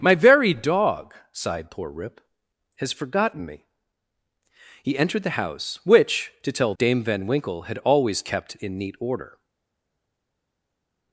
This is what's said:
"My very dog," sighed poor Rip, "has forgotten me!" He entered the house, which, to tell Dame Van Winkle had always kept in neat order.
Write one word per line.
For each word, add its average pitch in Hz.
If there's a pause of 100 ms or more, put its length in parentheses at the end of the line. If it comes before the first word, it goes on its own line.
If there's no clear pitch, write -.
"My 185
very 226
dog," 135 (180)
sighed 82
poor 82
Rip, 82 (560)
"has 135
forgotten 156
me!" 73 (1120)
He 131
entered 175
the 147
house, -
which, - (120)
to 139
tell 113
Dame 123
Van 101
Winkle 101
had 104
always 127
kept -
in 95
neat 98
order. 117 (1700)